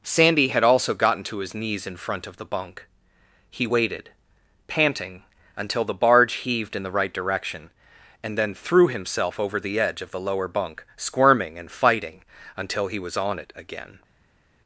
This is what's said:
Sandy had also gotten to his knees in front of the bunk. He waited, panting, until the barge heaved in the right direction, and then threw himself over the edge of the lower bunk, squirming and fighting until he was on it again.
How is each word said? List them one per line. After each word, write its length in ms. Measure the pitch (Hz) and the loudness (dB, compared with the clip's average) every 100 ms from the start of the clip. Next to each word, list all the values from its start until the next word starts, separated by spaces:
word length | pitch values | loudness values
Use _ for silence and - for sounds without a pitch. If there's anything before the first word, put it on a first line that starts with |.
Sandy 440 | - - 165 156 131 | -2 4 4 4 2
had 160 | 123 | 4
also 300 | 113 127 - | 6 4 2
gotten 300 | 104 113 95 | 2 2 2
to 140 | 98 104 | -6 -8
his 140 | 95 | -8
knees 320 | 107 110 101 | -6 -6 -6
in 100 | 98 | -8
front 300 | 87 - 98 | -10 -6 -6
of 120 | 101 - | -8 -14
the 80 | |
bunk. 420 | 110 98 92 - - _ _ _ _ _ _ | -6 -6 -6 -16 -20 _ _ _ _ _ _
He 180 | - 120 | -6 0
waited, 440 | 120 113 85 - _ _ _ _ _ - | 2 0 -4 -12 _ _ _ _ _ -8
panting, 560 | - 151 135 92 92 _ _ _ - | 0 0 0 -10 -14 _ _ _ -10
until 260 | 104 120 | -4 -2
the 100 | 107 | -2
barge 400 | 95 117 120 120 | 2 6 8 6
heaved 420 | - 127 120 104 104 | 0 -4 -4 -4 -6
in 80 | |
the 80 | 95 | -4
right 220 | 98 98 | -2 -2
direction, 560 | 95 92 95 - 80 78 _ _ - - _ | -2 -2 -4 -4 -12 -16 _ _ -20 -20 _
and 140 | 110 107 | -6 -2
then 160 | 107 | -2
threw 340 | 95 - 180 175 | -4 4 6 6
himself 520 | 120 90 - 90 - | 2 -6 -2 -4 -2
over 200 | 104 101 | -4 -4
the 200 | 98 104 | -4 -2
edge 220 | 101 82 | -2 -4
of 100 | 90 | -10
the 80 | 92 | -6
lower 280 | 95 98 92 | -4 -4 -2
bunk, 380 | 104 87 78 - - | -4 -4 -10 -20 -12
squirming 600 | - 131 135 127 87 82 | -8 4 6 6 2 -10
and 120 | 85 | -16
fighting 540 | - 123 117 82 - _ - - - | 2 2 2 -4 -14 _ -20 -16 -10
until 320 | 95 107 98 | -6 -4 -4
he 120 | 107 | -4
was 180 | 90 104 | -6 -4
on 220 | 98 92 | -2 -4
it 120 | - - | -10 -18
again. 420 | 92 82 - 104 _ _ _ _ _ _ | -14 -14 -14 -20 _ _ _ _ _ _